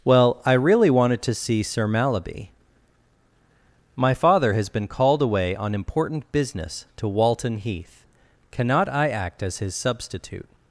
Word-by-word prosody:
"Well, 125 -1 +5
I 130 - +5
really 195 - +5
wanted 125 -2 +3
to 125 - -1
see 110 0 -2
Sir 110 +1 -2
Mallaby." 110 -3 -2 1.5
"My 130 +1 +2
father 170 +8 +4
has 105 -3 -2
been 105 -1 -5
called 135 +7 +2
away 95 -8 0
on 105 0 -5
important 155 +9 -4
business 145 -4 -4
to 110 - -5
Walton 115 +2 0
Heath. 100 -5 -9 0.5
Cannot 135 +10 +1
I 145 +1 0
act 90 -8 -6
as 95 -3 -5
his 95 -4 -6
substitute?" 125 -2 -6
120 Hz, 145 wpm, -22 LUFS, 105-135 Hz, 1.5 s, Well